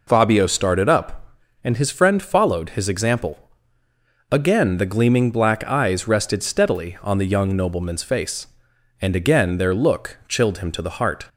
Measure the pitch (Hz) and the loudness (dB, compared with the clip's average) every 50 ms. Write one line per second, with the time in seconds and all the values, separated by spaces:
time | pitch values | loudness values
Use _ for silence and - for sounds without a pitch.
0 | _ - 120 113 113 110 110 104 95 87 - - - 95 90 92 98 131 165 131 | _ 2 4 4 6 6 6 4 4 2 0 0 0 0 2 2 4 2 2 2
1 | - - - - - - - _ _ _ _ _ - 123 120 110 143 139 - - | 0 -6 -12 -14 -16 -20 -20 _ _ _ _ _ -4 -4 -2 -2 -2 -4 0 2
2 | 180 190 202 196 - - - 185 220 165 95 82 80 - - 107 95 101 95 92 | 2 2 2 0 -2 0 0 2 2 2 0 -4 -6 -6 -6 -4 -4 -2 -2 -2
3 | 113 117 120 113 - 80 76 - _ _ _ _ _ _ _ _ _ _ _ _ | 0 0 0 0 -2 -8 -8 -10 _ _ _ _ _ _ _ _ _ _ _ _
4 | _ _ _ _ _ _ - 143 143 170 208 233 160 98 92 87 101 95 98 110 | _ _ _ _ _ _ -2 0 2 2 2 2 2 0 0 -2 -2 -2 0 2
5 | 117 120 123 123 123 120 110 117 113 110 110 - - - 127 143 131 95 92 90 | 4 4 4 4 2 0 0 2 2 2 0 -2 -4 -4 -2 -2 0 0 -2 -2
6 | - 110 110 104 - - 107 95 - - - - 202 - 107 87 82 87 92 - | 0 0 0 0 0 -2 -4 -4 -4 -4 0 0 2 2 0 -4 -6 -10 -14 -10
7 | - 101 101 98 98 92 101 98 98 95 98 95 92 90 85 87 87 87 85 82 | -4 -2 0 0 0 0 0 0 0 0 0 0 -2 -2 -2 -4 -6 -6 -6 -8
8 | - - 131 117 80 - - - - _ _ _ _ _ _ _ _ _ _ _ | -4 -4 -4 -4 -4 -6 -8 -12 -12 _ _ _ _ _ _ _ _ _ _ _
9 | - 95 90 92 87 139 156 147 113 90 90 90 92 92 92 104 143 165 95 - | -2 -2 -2 0 2 2 2 4 2 0 0 0 0 0 0 2 2 0 0 0
10 | - - - _ - _ - - 120 107 92 - 92 85 - - 85 85 - - | -6 -14 -16 _ -12 _ -2 0 0 0 0 -4 -6 -6 -6 -6 -8 -8 -6 -4
11 | 123 101 73 - - - _ | -4 -4 -4 -6 -12 -20 _